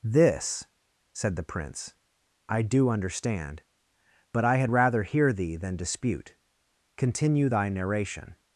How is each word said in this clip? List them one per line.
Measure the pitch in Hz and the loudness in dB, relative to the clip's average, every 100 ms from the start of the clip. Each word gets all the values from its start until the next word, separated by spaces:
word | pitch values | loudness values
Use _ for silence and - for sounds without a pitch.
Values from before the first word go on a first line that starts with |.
"This," | 113 131 160 71 - - - _ _ _ _ | 4 6 6 4 -6 -8 -12 _ _ _ _
said | - 110 | -4 -4
the | 85 | -4
Prince, | 82 92 71 - - _ _ _ _ _ - | -6 -8 -8 -12 -14 _ _ _ _ _ -4
"I | 113 | -2
do | 110 131 127 | 2 4 4
understand; | 110 92 - 123 101 71 78 _ _ _ _ _ _ _ | 2 -2 -4 -4 -4 -6 -12 _ _ _ _ _ _ _
but | 117 | 0
I | 120 131 | 2 2
had | 127 | 2
rather | 123 123 117 | 4 4 2
hear | 95 151 143 | 0 2 2
thee | 98 85 | 2 -4
than | 82 95 90 | -4 -6 -4
dispute. | 90 - 127 76 - _ _ _ _ _ _ - | -6 -4 -2 -4 -8 _ _ _ _ _ _ -2
Continue | 131 - 151 147 139 | -2 0 2 2 2
thy | 110 101 | 2 0
narration." | 95 92 104 98 - - - _ | 0 0 -2 -4 -8 -16 -20 _